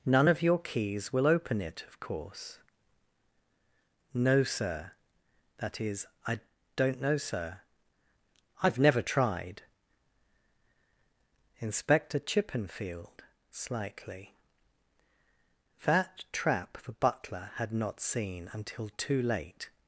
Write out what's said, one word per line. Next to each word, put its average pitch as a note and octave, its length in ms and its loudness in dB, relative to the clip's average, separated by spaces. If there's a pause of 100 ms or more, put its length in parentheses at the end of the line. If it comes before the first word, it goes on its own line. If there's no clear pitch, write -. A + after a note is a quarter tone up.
"None C3 240 6
of E3+ 140 4
your E3+ 180 4
keys G2+ 520 -2
will C3+ 160 2
open D#3 340 2
it, D#2+ 280 -8
of - 100 -20
course?" - 600 -10 (1500)
"No, C3 320 4
sir. F2 480 -6 (640)
That - 240 -6
is G2+ 260 -4 (180)
I A2+ 140 -2 (380)
don't C3 240 2
know, C#3+ 160 2
sir. F2+ 420 -6 (1040)
I've F3+ 160 4
never C3+ 220 8
tried." G2 600 0 (2000)
Inspector D3 580 0
Chippenfield G2+ 1080 -4 (260)
slightly. G2 840 -10 (1500)
That F3 480 2
trap - 520 -2
the A2 100 -10
butler G2+ 640 -2
had A2 180 -4
not A2 260 -4
seen F#2 540 -6
until G#2+ 380 -8
too C3+ 300 -2
late. G2 480 -4 (200)